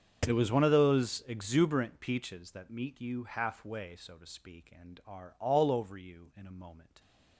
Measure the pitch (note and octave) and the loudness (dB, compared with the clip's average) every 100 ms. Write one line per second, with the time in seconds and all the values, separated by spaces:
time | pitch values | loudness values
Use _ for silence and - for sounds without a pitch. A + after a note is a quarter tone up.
0 | _ _ - A#2+ G#2+ B2+ D3+ D3+ C#3+ C#3 | _ _ 0 2 4 4 6 8 8 6
1 | A#2 - - A2+ G2 C3+ E3+ C#3+ A2+ - | 2 -6 -8 -10 0 4 4 2 -2 -6
2 | - B2 - F2+ F2 F#2+ F#2 A2+ C3+ - | -4 -4 -4 -14 -14 -16 -12 -8 -8 -8
3 | A#2+ B2 A#2 A2+ A2+ - G#2+ A2 F2+ F2 | -8 -8 -8 -6 -6 -6 -10 -10 -10 -14
4 | - E2 E2+ - F#2 E2+ E2 E2 F2 F2 | -18 -20 -18 -18 -18 -20 -20 -20 -20 -20
5 | - F#2+ F2+ _ A#2+ C#3+ D3+ B2 G2 F#2+ | -16 -16 -16 _ 2 4 4 2 -2 -12
6 | F#2 E2+ E2+ - F#2+ F#2 F2+ E2 E2 - | -14 -18 -20 -18 -16 -14 -16 -18 -20 -20
7 | _ _ _ | _ _ _